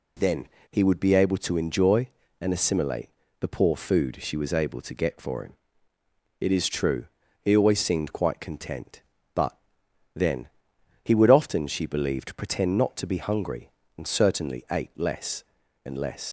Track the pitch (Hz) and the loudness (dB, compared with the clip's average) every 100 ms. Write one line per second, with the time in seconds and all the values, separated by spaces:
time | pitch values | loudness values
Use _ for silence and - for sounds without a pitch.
0 | _ - 95 78 64 _ _ - 95 87 | _ -2 0 0 -6 _ _ 2 2 4
1 | 98 95 95 92 - 85 82 95 92 107 | 4 4 4 0 -2 -2 0 2 4 4
2 | 131 _ _ _ 92 90 - 92 71 58 | 0 _ _ _ -4 -2 0 0 -2 -4
3 | 60 _ _ _ 92 - 92 76 - 92 | -10 _ _ _ -10 2 2 2 0 0
4 | 67 - - 76 71 82 76 62 - 64 | 0 -6 -8 -6 -2 -2 -2 -6 -12 -4
5 | 82 - 73 60 50 - _ _ _ _ | -4 -4 -8 -8 -10 -18 _ _ _ _
6 | _ _ _ _ 95 95 - - 82 64 | _ _ _ _ 0 0 0 0 0 0
7 | 60 _ _ _ 101 104 104 104 - 82 | -6 _ _ _ 2 4 4 2 0 -2
8 | 76 - 85 - - 73 - 67 - - | -2 -2 -2 -2 -10 -10 -8 -10 -10 -20
9 | _ _ _ - 71 _ _ _ _ _ | _ _ _ -2 -2 _ _ _ _ _
10 | _ - 87 65 - _ _ _ _ _ | _ -2 -2 -2 -10 _ _ _ _ _
11 | - 110 110 139 - 85 73 - 82 73 | 0 6 8 8 6 -4 -4 -6 -4 -2
12 | 71 67 - - - - 90 98 127 - | -2 -4 -8 -12 -8 -2 0 0 -2 -4
13 | 87 92 - 107 82 60 - _ _ - | -6 -4 -2 -4 -4 -8 -12 _ _ -14
14 | 78 - 101 - 76 64 - 85 - - | -8 2 2 2 -6 -8 -6 -6 -6 -4
15 | 82 67 - - _ _ _ _ - 67 | -4 -4 -10 -12 _ _ _ _ -10 -6
16 | 69 - - | -8 -8 -14